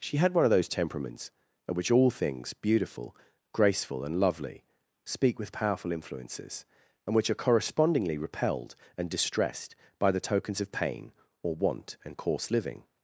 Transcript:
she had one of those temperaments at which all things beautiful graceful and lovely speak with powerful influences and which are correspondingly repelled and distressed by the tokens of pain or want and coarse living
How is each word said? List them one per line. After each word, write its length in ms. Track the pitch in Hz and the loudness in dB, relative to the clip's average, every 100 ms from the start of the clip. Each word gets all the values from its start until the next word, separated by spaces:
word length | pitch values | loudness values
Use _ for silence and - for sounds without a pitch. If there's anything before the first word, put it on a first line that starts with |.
she 160 | - 147 | -2 2
had 160 | 180 | 4
one 100 | 180 | 4
of 80 | 131 | 6
those 160 | 98 87 | 6 4
temperaments 640 | - 82 76 64 58 - _ _ _ - | -2 -2 -2 -6 -8 -16 _ _ _ -4
at 60 | |
which 160 | 87 90 | -4 4
all 180 | 123 131 | 6 6
things 460 | - 78 65 60 | 4 -2 -2 -10
beautiful 640 | - 107 110 92 - 58 _ _ _ _ | -4 2 2 0 -6 -12 _ _ _ _
graceful 520 | - 101 95 - 65 | 4 4 4 -4 -6
and 160 | 71 87 | -4 2
lovely 440 | 95 80 69 - _ _ _ _ | 2 0 -8 -10 _ _ _ _
speak 340 | - - 131 - | -12 0 0 0
with 140 | 107 | -10
powerful 400 | - 107 95 87 | -2 -2 0 -2
influences 760 | 85 - 65 60 - 50 - - _ _ _ - | -4 -6 -12 -10 -14 -12 -14 -16 _ _ _ 0
and 80 | |
which 160 | 113 104 | 0 2
are 60 | 107 | 0
correspondingly 840 | - 117 - - 160 156 90 76 | 4 2 2 2 2 2 0 -2
repelled 580 | 78 - 117 67 57 - - - | -6 -2 -2 -2 -6 -18 -14 -6
and 120 | 87 | -4
distressed 680 | 87 - - 82 - - - _ _ | -2 -2 0 -2 -4 -16 -18 _ _
by 100 | 98 | 2
the 120 | 92 | 2
tokens 400 | - 101 - 101 | 0 -2 0 -4
of 100 | 101 | -4
pain 400 | - 78 57 55 _ _ _ | -2 -2 -4 -12 _ _ _
or 100 | 87 | -4
want 440 | 80 92 57 - - | 0 0 -2 -10 -16
and 120 | - 73 | -14 -6
coarse 340 | - 76 - | -2 -2 0
living 340 | 117 80 50 _ _ | -2 -2 -10 _ _